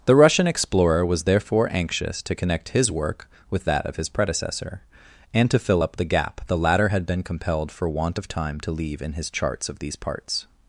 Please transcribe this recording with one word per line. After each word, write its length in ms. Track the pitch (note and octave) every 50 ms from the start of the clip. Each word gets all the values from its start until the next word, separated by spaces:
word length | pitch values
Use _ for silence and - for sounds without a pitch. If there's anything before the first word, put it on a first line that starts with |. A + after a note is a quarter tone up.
| _
The 100 | - B2+
Russian 320 | C#3+ D3+ D#3 - - F3+
explorer 580 | F3 E3 - - _ - F#2+ F2 E2+ D#2+ E2+ F2+
was 180 | F2 F2+ E2 D#2+
therefore 460 | F#2+ F#2+ G#2 - - G#2+ A2 A#2 -
anxious 500 | - F#2+ E2+ E2 - - - - - - -
to 120 | - F#2
connect 340 | - F#2+ F2 E2+ E2 _ -
his 220 | - B2 C3 G#2+
work 380 | D#2+ D#2 D2+ D#2 - - - _ - - _ _
with 160 | G2 F#2 -
that 200 | D#2+ D2+ C#2+ -
of 120 | - -
his 120 | - D#2+ -
predecessor, 720 | - - G#2 E2+ D#2+ - - - - - - - - - - _ _ - - - - - - _ -
and 160 | A2+ A#2+ A#2+
to 80 | - A#2+
fill 240 | - - G2 F2
up 160 | D#2+ - -
the 80 | - F2
gap 360 | D#2 E2+ D#2+ D2+ - - - -
the 100 | - F#2
latter 320 | E2 E2 D#2+ F2 F#2+ G#2+
had 180 | G2 G2+ G2 F2
been 180 | E2 F2+ F2+ F#2
compelled 480 | - F2 D#2+ - F#2 D#2+ D#2 D#2 D#2
for 180 | - - F2+ E2
want 300 | D2+ D2+ D#2+ E2+ E2+
of 100 | - F#2+
time 320 | - - F2 D#2+ D2+ D2 D2+
to 100 | - E2+
leave 300 | D#2+ D#2+ E2 D2+ D2 C#2
in 120 | C2+ D#2
his 180 | D2+ E2 D#2 -
charts 380 | - - - C#2 A#1+ - - -
of 100 | C#2+ -
these 180 | E2 D2 -
parts. 500 | _ - - - - _ - - - - _ _ _ _